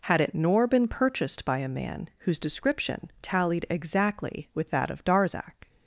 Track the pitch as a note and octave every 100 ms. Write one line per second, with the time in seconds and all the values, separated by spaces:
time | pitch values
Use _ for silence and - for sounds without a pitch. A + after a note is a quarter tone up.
0 | - E3 D3+ - D#3+ G#3 A#3+ B3+ A#3 -
1 | C4 C4 C3+ - - C3 C3+ C3+ B2+ -
2 | - _ - D#3+ D#3 - C4+ - - -
3 | - - - F#3 F3 E3+ - E3+ D#3 F#3+
4 | G#3 G3+ - - - - D#3+ C3+ C3 C#3
5 | - F#3 F#3+ - - _ - _